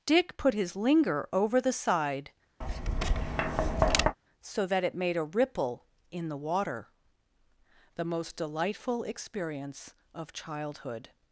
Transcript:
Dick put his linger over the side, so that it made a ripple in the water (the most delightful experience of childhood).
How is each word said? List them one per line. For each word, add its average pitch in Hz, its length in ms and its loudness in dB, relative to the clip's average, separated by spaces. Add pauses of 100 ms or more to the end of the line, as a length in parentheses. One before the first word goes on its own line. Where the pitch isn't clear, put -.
Dick 339 300 4
put 262 180 4
his 202 220 -2
linger 220 560 4
over 214 300 4
the 254 120 2
side, 147 580 0 (2000)
so - 260 -2
that 185 180 2
it 175 100 0
made 175 220 0
a 160 80 0
ripple 160 640 -2 (240)
in 170 180 -6
the 147 80 -4
water 151 560 -4 (1040)
(the 170 80 -4
most 165 320 -4
delightful 180 680 -4
experience 151 920 -8 (220)
of 160 180 -12
childhood). 147 760 -8 (220)